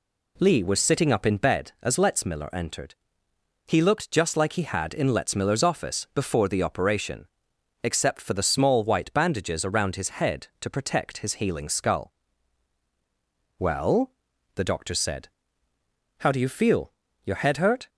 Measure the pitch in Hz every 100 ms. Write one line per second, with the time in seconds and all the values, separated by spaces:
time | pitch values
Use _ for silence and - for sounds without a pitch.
0 | _ _ _ - 190 139 90 98 - 160
1 | 156 110 113 104 135 90 67 _ - 135
2 | 190 - 95 78 73 90 82 - 69 -
3 | _ _ _ _ _ _ - 160 170 220
4 | - 151 165 156 156 - 151 85 80 -
5 | 135 110 - 101 98 110 175 156 67 -
6 | - - 135 127 98 95 82 - 95 104
7 | - 58 - _ _ _ _ _ 120 -
8 | 135 - - 98 - - 139 123 107 98
9 | - 147 175 123 87 80 98 107 98 92
10 | 92 - 151 76 - _ 107 143 - 123
11 | - - 104 - 101 78 73 - 113 90
12 | - _ _ _ _ _ _ _ _ _
13 | _ _ _ _ _ _ 90 69 85 196
14 | 262 _ _ _ _ - 95 90 - 87
15 | - 69 - _ _ _ _ _ _ _
16 | _ _ 143 135 131 - 226 127 69 _
17 | _ _ - 95 143 143 190 254 -